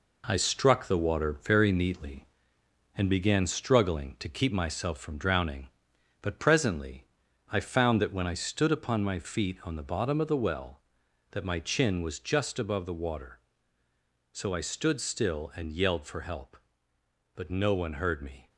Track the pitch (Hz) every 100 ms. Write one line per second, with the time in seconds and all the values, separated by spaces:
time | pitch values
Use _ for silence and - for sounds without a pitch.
0 | _ _ - 95 - - 135 123 - 92
1 | 82 80 78 73 - 107 107 90 90 87
2 | 73 67 - _ _ _ _ _ _ -
3 | 98 95 101 101 87 - - 127 92 76
4 | 69 - - - 135 101 82 - 90 80
5 | - 76 95 92 82 69 67 _ _ _
6 | _ _ 101 - - 156 131 80 67 65
7 | _ _ _ _ _ 104 - 131 123 113
8 | 98 95 90 87 - - 156 151 - 113
9 | 101 90 - - 95 92 87 80 73 90
10 | 120 151 151 147 104 71 64 67 _ _
11 | _ _ _ 104 92 85 - - 123 90
12 | 82 - - 151 - - 104 101 90 85
13 | 85 78 65 - _ _ _ _ _ _
14 | _ _ _ - 104 87 - - 160 139
15 | - - 104 76 76 - 80 78 95 85
16 | - 87 - 78 67 - _ _ _ _
17 | _ _ _ - 85 92 104 95 85 76
18 | 90 76 69 67 _